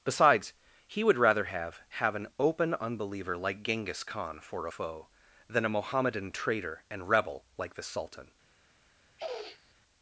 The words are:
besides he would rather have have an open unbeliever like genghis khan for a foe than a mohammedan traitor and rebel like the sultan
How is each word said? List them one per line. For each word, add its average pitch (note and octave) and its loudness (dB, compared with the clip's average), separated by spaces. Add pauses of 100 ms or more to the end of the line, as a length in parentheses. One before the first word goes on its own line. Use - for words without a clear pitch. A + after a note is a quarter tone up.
besides C3+ 6 (340)
he G#3+ -2
would G3+ 6
rather G#2+ 6
have F2 -6
have A2 0
an G#2 -6 (100)
open D#3+ 4
unbeliever G2+ -4
like G2 -2
genghis G#2+ -2
khan E2 -6
for - -6
a A#2 -4
foe D#2+ -8 (380)
than A2+ 0
a G#2+ 0
mohammedan G#2+ 0
traitor F2+ -4
and F#2+ -10
rebel E2+ 0 (120)
like F2 -8
the - -10
sultan - -10 (1700)